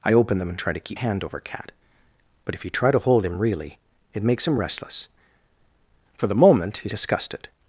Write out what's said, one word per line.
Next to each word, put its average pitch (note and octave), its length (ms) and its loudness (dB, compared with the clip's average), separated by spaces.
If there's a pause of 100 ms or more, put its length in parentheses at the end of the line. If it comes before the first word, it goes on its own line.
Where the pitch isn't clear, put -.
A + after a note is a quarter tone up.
I G#2+ 100 2
open A2 260 4
them F2+ 100 -4
and F2 80 -8
try F2 160 -4
to - 60 -6
keep - 200 -12
hand G2+ 320 -4
over D2+ 160 -10
Cat, - 320 -16 (720)
but - 100 -6
if - 80 -12
you F#2+ 80 -8
try B2+ 200 2
to C3 80 2
hold A#2+ 260 4
him F2+ 140 -4
really, F2 400 -4 (340)
it G2+ 100 -6
makes A#2+ 240 0
him D3 120 0
restless. - 500 -6 (1080)
For A2 120 -2
the G2 80 -2
moment A2+ 420 6
he's - 160 -8
disgusted. - 640 -4 (180)